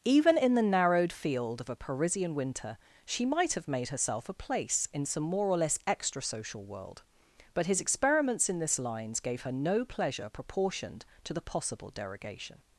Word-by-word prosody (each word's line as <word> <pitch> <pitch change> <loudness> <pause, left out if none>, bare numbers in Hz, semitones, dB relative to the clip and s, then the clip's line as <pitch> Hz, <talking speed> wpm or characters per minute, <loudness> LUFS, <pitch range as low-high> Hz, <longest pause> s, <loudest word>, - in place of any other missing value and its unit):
Even 300 +7 +7
in 255 -5 +5
the 235 - +5
narrowed 175 -3 +5
field 120 -5 -3
of 130 - -12
a 125 - -5
Parisian 165 - -1
winter 130 -6 -5 0.3
she 245 - -1
might 315 +7 +2
have 180 -3 -6
made 125 -3 -2
herself 135 -3 -1
a - - -7
place - - 0
in 145 -1 -3
some 155 - -1
more 190 +6 0
or 185 -2 +3
less 160 -2 +3
extra 195 -8 -1
social 110 -1 -5
world; 100 -2 -13 0.5
but 175 +1 0
his 195 -2 +4
experiments 265 - +4
in 190 - -1
this 160 -4 +2
lines 115 -2 -4
gave 125 0 -5
her 130 - -6
no 175 - +1
pleasure - - -4
proportioned 195 0 -4 0.2
to - - -5
the - - -4
possible - - -5
derogation. - - -10
165 Hz, 185 wpm, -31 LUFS, 125-200 Hz, 0.5 s, Even